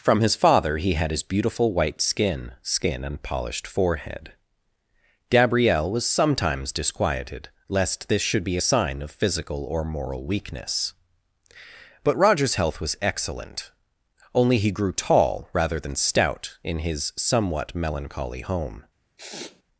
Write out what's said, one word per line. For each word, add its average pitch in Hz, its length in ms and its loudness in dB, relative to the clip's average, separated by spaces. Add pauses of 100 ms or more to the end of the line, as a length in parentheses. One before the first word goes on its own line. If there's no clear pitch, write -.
From 113 200 6
his 110 140 4
father 82 420 4
he 90 160 0
had 78 180 0
his 78 100 -2
beautiful 110 520 0
white 78 280 0
skin 69 520 -2 (100)
skin 67 420 -2
and 71 160 -8
polished 62 460 -6
forehead. - 640 -2 (1000)
Gabrielle 117 640 4
was 117 160 -2
sometimes 87 640 0
disquieted 71 800 -4 (200)
lest 95 400 -2
this 104 120 2
should 104 220 0
be 90 140 -2
a 90 60 0
sign 80 400 0
of 73 100 -8
physical 76 540 -2
or 80 180 -2
moral 67 420 -6
weakness. - 680 -4 (1120)
But 135 120 2
Roger's 156 380 4
health 82 240 0
was 80 220 -4
excellent. - 720 -6 (600)
Only 123 260 4
he 101 120 4
grew 95 220 0
tall 76 580 2
rather 82 300 0
than 69 160 -6
stout - 640 0
in 82 160 -4
his 78 380 -4
somewhat 92 580 -2
melancholy 71 640 -4
home. 71 460 -6 (960)